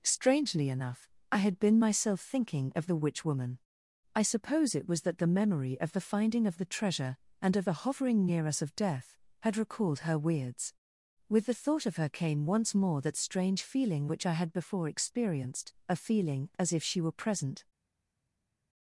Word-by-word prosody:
Strangely 255 - +4
enough, 130 0 -5 0.2
I - - +4
had 200 -2 +2
been 210 +1 +7
myself 210 -4 +4
thinking 160 - -2
of 165 -1 -2
the 180 - +2
Witch 150 -2 -1
woman. 130 -5 -2 0.6
I 220 - +4
suppose 255 +6 +2
it - - -3
was 170 -3 0
that 175 -2 -2
the 170 - +3
memory 170 -9 +2
of 160 -1 -3
the 195 - -1
finding 220 +4 +1
of 180 -4 -3
the 190 - -3
treasure, 150 - -2 0.2
and 190 0 +2
of 200 -2 +1
the 180 -7 -1
hovering 255 -6 +2
near 170 -3 +1
us 150 0 0
of 155 -1 -5
death, 175 - -2 0.2
had 225 -1 0
recalled 205 - -1
her 165 -1 0
weirds. 145 -6 -2 0.5
With 220 -1 +3
the 245 - +2
thought 295 +4 -1
of 200 -7 -2
her, 160 -1 +1
came 150 0 -1
once 215 +6 +2
more 185 -8 +2
that 155 +1 -3
strange 185 0 +1
feeling 200 - -1
which 160 +4 -3
I 180 - +2
had 165 0 -2
before 180 -1 -3
experienced, 150 - -2 0.2
a 180 - +2
feeling 155 -8 -1
as 180 -2 +2
if 165 -3 0
she 180 - 0
were 165 -1 0
present. 170 -9 -3
180 Hz, 190 wpm, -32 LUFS, 150-215 Hz, 0.6 s, been